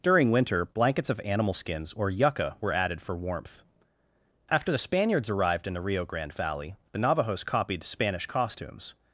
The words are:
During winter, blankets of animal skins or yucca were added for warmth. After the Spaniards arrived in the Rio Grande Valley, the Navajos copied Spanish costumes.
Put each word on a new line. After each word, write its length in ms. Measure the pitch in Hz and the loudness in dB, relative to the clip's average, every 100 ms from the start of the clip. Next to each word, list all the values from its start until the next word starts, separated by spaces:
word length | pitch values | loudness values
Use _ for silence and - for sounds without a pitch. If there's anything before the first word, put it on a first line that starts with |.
During 300 | 180 185 123 | 6 6 6
winter, 340 | 120 127 92 | 6 4 2
blankets 460 | 87 110 123 139 139 | 0 2 2 2 -2
of 80 | 113 | -4
animal 340 | 101 101 104 | 0 2 2
skins 400 | 92 - 78 80 | 0 -4 -6 -6
or 160 | - 98 | -4 -2
yucca 460 | 95 143 143 73 - | 2 2 2 -4 -2
were 140 | 101 | 0
added 280 | 82 92 87 | 2 0 -2
for 140 | - | -4
warmth. 460 | 87 87 87 - - _ _ _ _ _ _ _ _ _ | -6 -4 -6 -8 -20 _ _ _ _ _ _ _ _ _
After 240 | 156 - | 0 2
the 60 | 143 | -2
Spaniards 500 | - 180 220 185 107 | 0 0 2 0 0
arrived 380 | 98 90 87 98 | 2 2 2 -2
in 60 | |
the 80 | 87 | -4
Rio 240 | 95 95 85 | -2 -2 -2
Grande 260 | 85 76 | -6 -6
Valley, 440 | - 80 73 76 101 _ | -4 -4 -4 -8 -14 _
the 60 | 107 | -2
Navajos 460 | 123 160 110 92 | 0 2 0 -4
copied 400 | - 120 101 90 | -2 -2 -2 -6
Spanish 420 | - - 107 90 - | -6 -2 -2 -2 -4
costumes. 680 | 131 120 - - - - - _ | -4 -4 -6 -12 -12 -14 -16 _